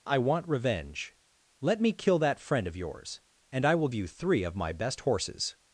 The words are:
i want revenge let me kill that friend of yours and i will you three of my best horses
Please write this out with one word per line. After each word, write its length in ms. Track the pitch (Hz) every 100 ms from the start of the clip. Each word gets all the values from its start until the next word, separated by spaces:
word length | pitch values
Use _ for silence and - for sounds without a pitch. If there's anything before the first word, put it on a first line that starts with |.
i 120 | - 139
want 300 | 123 165 170
revenge 680 | 139 123 95 71 76 - _ _ _ _ _
let 180 | 139 214
me 120 | 226
kill 260 | - - 175
that 200 | 151 131
friend 260 | - 139
of 100 | 90
yours 460 | 85 85 - - - _ _ _
and 120 | 131
i 100 | 143
will 140 | 165 147
you 140 | 117 90
three 380 | - 175 147
of 100 | 87
my 180 | 92 82
best 280 | 82 117 -
horses 560 | - 104 - - - - _